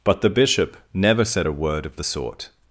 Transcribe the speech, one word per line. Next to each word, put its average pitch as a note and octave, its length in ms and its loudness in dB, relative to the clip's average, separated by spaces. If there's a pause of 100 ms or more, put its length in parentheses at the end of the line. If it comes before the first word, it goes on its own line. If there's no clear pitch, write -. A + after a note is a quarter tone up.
But G2 180 2
the A2 80 4
bishop A2 480 0 (160)
never A2 300 2
said F#2+ 240 -2
a D#2 60 0
word D2+ 340 -4
of D2 120 -12
the D#2 80 -8
sort. - 480 -8 (200)